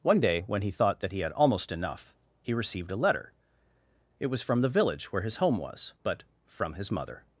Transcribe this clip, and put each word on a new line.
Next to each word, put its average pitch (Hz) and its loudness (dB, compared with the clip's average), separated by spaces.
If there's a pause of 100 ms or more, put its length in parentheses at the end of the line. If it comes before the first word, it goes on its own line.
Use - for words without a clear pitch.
One 202 4
day, 90 2
when 104 -2
he 101 -2
thought 101 2
that 92 -4
he 95 -4
had 80 -2
almost 131 2
enough, 85 -6 (260)
he 120 -4
received 95 -4
a 95 -4
letter. 127 -2 (880)
It - -2
was 127 -2
from 123 2
the 131 2
village 127 0
where 95 0
his 90 -4
home 160 2
was, - -8
but 90 -4 (240)
from - -4
his 98 -6
mother. 80 -4 (160)